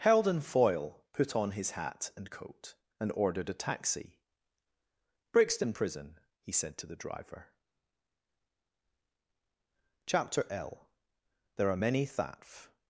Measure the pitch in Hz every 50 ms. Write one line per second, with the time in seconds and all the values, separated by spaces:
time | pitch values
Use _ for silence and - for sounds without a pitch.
0 | - 220 226 220 214 196 180 160 143 - - 127 123 104 90 78 73 76 - -
1 | _ _ - - 139 139 - 113 104 101 98 104 95 - - 85 82 69 - -
2 | - - _ - 98 - - - - - - _ - - - _ _ _ _ _
3 | 110 104 - - 104 95 85 92 87 98 92 - - 127 - - - - - -
4 | - - _ _ _ _ _ _ _ _ _ _ _ _ _ _ _ _ _ _
5 | _ _ _ _ _ _ - 233 220 - - - - 117 104 - 110 90 - 73
6 | 71 71 78 _ _ _ _ _ _ - 92 - - 80 76 - - 82 85 -
7 | - - - - - - - - - _ _ _ _ _ _ _ _ _ _ _
8 | _ _ _ _ _ _ _ _ _ _ _ _ _ _ _ _ _ _ _ _
9 | _ _ _ _ _ _ _ _ _ _ _ _ _ _ _ _ _ _ _ _
10 | _ - - 175 143 - - 147 - - 101 95 76 - - - - _ _ _
11 | _ _ _ _ _ _ _ _ _ _ _ - 101 98 92 92 104 117 131 135
12 | 139 139 - - 82 67 69 _ - - - - - - _ _ _